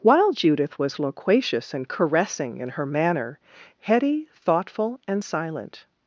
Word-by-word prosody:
While 320 - +7
Judith 150 - +1
was 140 -1 -2
loquacious 155 - 0
and 130 -2 -6
caressing 160 - 0
in 125 0 -7
her 145 +2 -5
manner, 150 -3 0 0.4
Hetty 280 +8 +2
thoughtful 215 +8 -1
and 200 +1 -2
silent. 160 -5 -7
165 Hz, 130 wpm, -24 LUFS, 145-215 Hz, 0.4 s, While